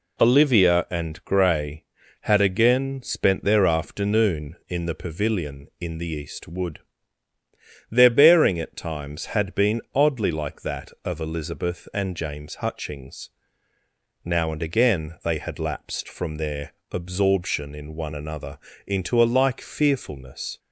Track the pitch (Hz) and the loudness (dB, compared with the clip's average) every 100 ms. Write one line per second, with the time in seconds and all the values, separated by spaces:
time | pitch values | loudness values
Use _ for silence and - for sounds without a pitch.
0 | _ _ 120 135 143 117 87 87 - 87 | _ _ 4 6 6 6 6 4 0 -4
1 | 82 76 - 98 92 78 73 73 _ _ | -4 -6 0 2 4 2 -4 -10 _ _
2 | _ _ - 104 98 92 117 127 135 135 | _ _ 0 2 2 4 2 2 -2 -6
3 | - - 98 95 98 107 90 80 80 - | -8 0 2 2 2 4 4 2 -2 -4
4 | 101 107 107 78 73 - _ 87 85 80 | 0 2 2 0 -6 -12 _ -4 -2 -4
5 | 87 80 110 104 73 69 71 _ 85 82 | -8 -2 -2 0 -4 -8 -16 _ -8 -4
6 | 85 76 69 - - 87 90 76 _ _ | -4 -6 -8 -14 -10 -4 -4 -6 _ _
7 | _ _ _ _ _ _ _ - _ 117 | _ _ _ _ _ _ _ -20 _ 6
8 | 123 120 151 175 123 85 80 - 85 78 | 6 8 8 8 4 2 -6 -6 -6 -4
9 | 71 76 - 110 95 98 104 113 - 135 | -6 -8 -4 -2 -2 0 0 0 -2 2
10 | 151 127 98 78 73 - 78 71 - - | 2 2 -2 0 -6 -6 -6 -6 -10 -10
11 | 98 80 80 82 73 80 87 85 - 104 | -6 -4 -4 -4 -6 -4 -4 -4 -8 -4
12 | 95 90 78 73 76 - 113 - - 71 | -4 -4 -6 -6 -10 -6 -6 -6 -10 -10
13 | 67 - - _ _ _ _ _ _ _ | -12 -14 -18 _ _ _ _ _ _ _
14 | _ _ - 85 82 78 82 107 123 87 | _ _ -2 0 0 -2 -2 2 2 0
15 | 78 80 85 80 - 78 80 73 - - | -4 -6 -4 -4 -4 -4 -4 -4 -8 -12
16 | - - 85 78 76 73 71 _ _ 90 | -12 -6 -6 -2 -4 -4 -8 _ _ -8
17 | 87 92 98 98 87 80 71 73 76 78 | -6 0 2 2 0 -6 -6 -8 -8 -6
18 | 78 76 76 76 71 69 - - - 98 | -4 -4 -6 -6 -8 -12 -18 -20 -4 -4
19 | 87 117 117 123 135 - - - 147 139 | 2 4 4 4 2 -2 -14 0 2 2
20 | - 69 65 - - - _ | -4 -12 -12 -12 -12 -14 _